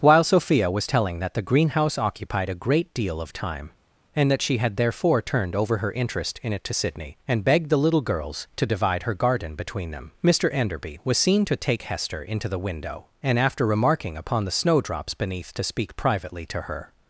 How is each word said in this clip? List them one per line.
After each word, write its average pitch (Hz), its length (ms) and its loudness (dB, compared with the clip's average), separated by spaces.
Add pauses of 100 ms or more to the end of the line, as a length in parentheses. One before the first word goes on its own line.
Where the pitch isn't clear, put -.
While 151 220 8
Sophia 143 480 4
was 101 160 -2
telling 95 320 0
that 90 160 -4
the 110 80 -2
greenhouse 151 560 2
occupied 98 500 -2
a 92 60 -4
great 139 360 0
deal 90 300 -2
of 80 120 -8
time, 78 360 -6 (460)
and 143 160 4
that 135 100 0
she 123 160 0
had 110 200 0
therefore 120 440 2
turned 95 320 -2
over 107 240 2
her 98 140 -2
interest - 500 -4
in 117 100 -2
it 98 120 -4
to 113 100 -6
Sydney, 82 460 -4 (100)
and 117 160 0
begged 147 260 2
the 139 120 4
little 160 180 4
girls 80 560 -4
to - 100 0
divide 95 380 0
her 113 100 -2
garden 98 440 -2
between 87 340 -6
them, 76 220 -12 (100)
Mister 170 260 4
Enderby 87 540 -4
was 127 160 0
seen 202 260 4
to 135 120 -2
take - 260 -2
Hester 82 400 -6
into 107 240 -4
the 90 160 -2
window, 78 440 -6 (140)
and 127 160 2
after 127 300 2
remarking 107 500 2
upon 107 280 -2
the 90 100 -4
snowdrops 117 600 0
beneath, 92 400 -6
to 98 100 -4
speak - 320 -6
privately 90 480 -2
to - 160 -6
her. 76 320 -10 (160)